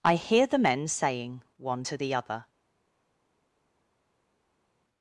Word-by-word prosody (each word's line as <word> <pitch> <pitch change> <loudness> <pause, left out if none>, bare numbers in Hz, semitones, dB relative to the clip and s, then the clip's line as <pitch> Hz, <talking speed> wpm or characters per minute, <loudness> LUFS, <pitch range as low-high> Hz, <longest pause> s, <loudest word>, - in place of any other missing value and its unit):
I 170 0 +6
hear 225 +9 +4
the 285 - +1
men 150 - +2
saying 125 -4 -3 0.2
one 125 -1 -5
to 130 +3 -6
the 135 -1 -3
other. 115 -2 -5
135 Hz, 110 wpm, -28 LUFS, 125-170 Hz, 0.2 s, I